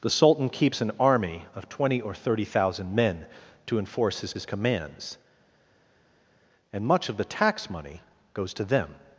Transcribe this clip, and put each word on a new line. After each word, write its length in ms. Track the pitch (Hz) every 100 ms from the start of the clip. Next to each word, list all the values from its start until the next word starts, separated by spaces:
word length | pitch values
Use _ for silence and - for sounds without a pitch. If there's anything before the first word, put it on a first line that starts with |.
The 80 | 113
Sultan 400 | - 156 147 131
keeps 320 | - 143 -
an 100 | 110 -
army 460 | 131 127 92 82 85
of 140 | 95 -
twenty 320 | - 139 127
or 140 | 107
thirty 300 | 95 131 113
thousand 500 | 104 110 95 90 92
men 320 | 104 117 82 76 - - - -
to 100 | 110
enforce 440 | 95 - 110 -
his 120 | 95
his 120 | -
commands, 720 | - 101 117 104 76 71 - - _ _ _ _ _ _ _ _ _ _ _ _ _ _ _
and 140 | 101 113
much 240 | 180 -
of 80 | 107
the 80 | 101
tax 440 | - 214 208 -
money 320 | 87 71 80 _ _ _
goes 200 | - 92
to 100 | -
them. 360 | 101 131 76 - -